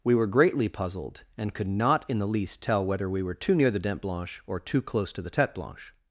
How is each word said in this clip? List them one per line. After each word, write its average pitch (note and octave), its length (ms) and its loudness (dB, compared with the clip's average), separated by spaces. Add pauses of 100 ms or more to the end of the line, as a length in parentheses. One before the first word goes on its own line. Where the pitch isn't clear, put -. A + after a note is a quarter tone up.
We B2 120 6
were A2+ 120 4
greatly B2+ 400 4
puzzled, F2+ 580 -6 (120)
and G#2 160 -4
could G2+ 140 -4
not A#2 420 2
in B2 80 0
the G2+ 100 0
least G#2+ 360 -4
tell G#2 200 2
whether F#2+ 240 -2
we F#2+ 140 -2
were F#2 140 -4
too - 180 0
near C#3+ 160 6
the G2+ 100 0
Dent G2 220 -2
Blanche F2+ 460 -6
or F#2+ 120 -4
too - 220 0
close G#2 320 -2
to - 80 -8
the E2+ 80 -8
Tete - 240 0
Blanche. - 400 -12 (160)